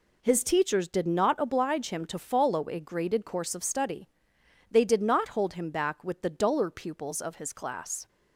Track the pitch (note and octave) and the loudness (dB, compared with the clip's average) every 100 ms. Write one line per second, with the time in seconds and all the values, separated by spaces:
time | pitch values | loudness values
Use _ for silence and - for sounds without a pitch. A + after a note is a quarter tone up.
0 | _ _ A3+ B3 - F4+ F#4 G3+ E3+ F#3+ | _ _ 2 4 4 4 4 2 0 0
1 | E3+ E3+ G3+ D#4 C#4 C4 C4 D#4 A#3+ E3+ | 2 4 2 2 0 0 2 -2 -2 -6
2 | E3 F3 - B3 C#4 E3 D3 E3+ D3+ F3 | -6 -8 -2 2 4 2 -2 -8 -6 -4
3 | F3 G#3+ - F3 E3 F#3 - C4+ C4+ D3 | 0 -2 -2 -6 -4 -6 -4 -4 -4 -6
4 | - _ _ _ _ _ _ A3+ A3 A3 | -12 _ _ _ _ _ _ 4 6 2
5 | G#3+ C#4+ A4 A#3 F#3+ F3+ E3 D#3 D3 D#3 | 4 2 0 -2 -2 -4 -6 -2 -4 -4
6 | F3+ F3 F3 D3+ G#3 D4+ F3+ - F3 D#3 | -8 -4 -6 0 2 2 0 -4 -12 -8
7 | C#3+ D#3 D#3+ - D3+ - C3 A2+ - - | -8 -6 -8 -8 -12 -8 -8 -8 -10 -12
8 | - _ _ | -12 _ _